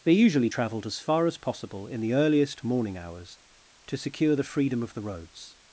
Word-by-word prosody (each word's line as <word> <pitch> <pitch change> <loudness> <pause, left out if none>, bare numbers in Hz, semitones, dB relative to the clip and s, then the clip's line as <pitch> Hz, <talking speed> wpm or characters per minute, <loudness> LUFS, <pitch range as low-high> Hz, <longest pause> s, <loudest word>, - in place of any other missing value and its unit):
They 165 - +6
usually 175 - +6
travelled 110 -2 -3
as 100 - -5
far 160 +2 +2
as 165 - -1
possible 100 -5 -8
in 115 -2 -8
the 110 +3 -1
earliest 145 -1 +3
morning 115 -5 -2
hours, 85 0 -14 0.5
to - - -5
secure 150 -2 +1
the 140 - 0
freedom 135 -5 -1
of 115 - -9
the 110 - -8
roads. 90 -6 -12
120 Hz, 200 wpm, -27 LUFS, 105-145 Hz, 0.5 s, They